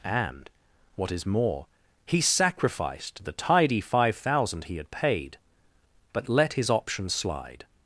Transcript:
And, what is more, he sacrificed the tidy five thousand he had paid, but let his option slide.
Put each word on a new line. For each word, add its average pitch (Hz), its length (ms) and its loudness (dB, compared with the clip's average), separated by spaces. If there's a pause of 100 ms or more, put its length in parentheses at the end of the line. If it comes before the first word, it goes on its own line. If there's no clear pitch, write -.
And, 92 460 -2 (460)
what 92 160 -2
is 90 140 -4
more, 98 420 0 (380)
he 170 160 2
sacrificed - 1000 0
the - 80 -6
tidy 151 500 4
five 120 340 2
thousand 123 500 -2
he 90 120 -8
had 76 140 -10
paid, 90 460 -2 (760)
but - 160 -4
let 147 240 4
his 123 160 0
option 107 400 0
slide. 64 560 -6 (200)